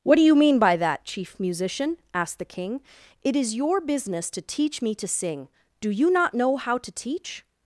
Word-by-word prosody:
"What 295 Hz, -, +7 dB
do 320 Hz, -, +6 dB
you 315 Hz, -1 st, +8 dB
mean 290 Hz, -3 st, +7 dB
by 180 Hz, -6 st, +6 dB
that, 165 Hz, -2 st, -1 dB
Chief 185 Hz, -4 st, -9 dB
Musician?" 190 Hz, -, -3 dB, 0.2 s
asked 175 Hz, -1 st, -3 dB
the 180 Hz, -, -7 dB
King. 200 Hz, +11 st, -8 dB, 0.4 s
"It 270 Hz, +1 st, 0 dB
is 245 Hz, -6 st, 0 dB
your 305 Hz, +10 st, +1 dB
business 240 Hz, -, -3 dB
to 185 Hz, -, -7 dB
teach 295 Hz, -, -3 dB
me 220 Hz, -2 st, -2 dB
to 205 Hz, 0 st, -7 dB
sing. 160 Hz, -7 st, -3 dB, 0.3 s
Do 215 Hz, -, -3 dB
you 260 Hz, -, +3 dB
not 360 Hz, -1 st, +3 dB
know 255 Hz, +3 st, +2 dB
how 245 Hz, -2 st, -1 dB
to -, -, -13 dB
teach?" 295 Hz, +10 st, -8 dB
240 Hz, 210 wpm, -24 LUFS, 185-290 Hz, 0.4 s, you